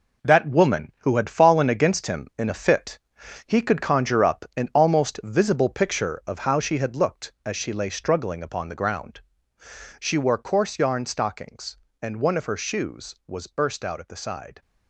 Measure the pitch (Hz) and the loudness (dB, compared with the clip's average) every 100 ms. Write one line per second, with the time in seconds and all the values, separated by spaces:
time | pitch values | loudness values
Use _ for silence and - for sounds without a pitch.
0 | _ _ 131 160 156 135 180 78 87 _ | _ _ 4 6 6 4 4 4 -4 _
1 | 139 120 107 - 165 160 135 113 156 190 | 0 2 0 6 6 8 2 4 2 2
2 | - 82 69 - 110 - - 156 - - | -4 -6 -8 -6 -6 0 2 2 2 -20
3 | _ _ - - _ 226 233 170 - 139 | _ _ -20 -20 _ 0 2 -2 2 0
4 | 123 117 95 - - - 123 147 165 156 | 2 4 4 2 -8 -6 0 2 4 4
5 | 139 - 107 113 208 143 131 - 196 - | 0 -6 -2 0 2 2 0 0 -2 0
6 | 90 78 - 95 135 143 - 147 131 123 | -4 -4 -8 -6 -2 -2 -2 -4 -4 -2
7 | 170 _ - _ - 98 - 104 98 - | -4 _ -18 _ -10 -8 -6 -4 -6 -4
8 | - 165 110 85 82 92 82 85 98 95 | -2 -2 -2 -8 -8 -10 -10 -4 -4 -4
9 | - - _ _ _ _ - - - - | -10 -20 _ _ _ _ -20 -20 -20 -12
10 | - 156 131 117 - 196 208 - 139 127 | -4 -2 0 -2 0 0 0 -2 -2 -2
11 | 123 - 107 - - - - - _ _ | -6 -4 -4 -6 -18 -14 -16 -16 _ _
12 | 113 110 147 180 - 101 - 214 104 58 | -10 -2 0 0 -4 -6 -4 -4 -6 -10
13 | - - - 92 - - 147 - 98 80 | -18 -20 -12 -12 -8 -4 -4 -4 -8 -10
14 | 87 90 120 85 57 - _ _ | -12 -12 -10 -10 -12 -20 _ _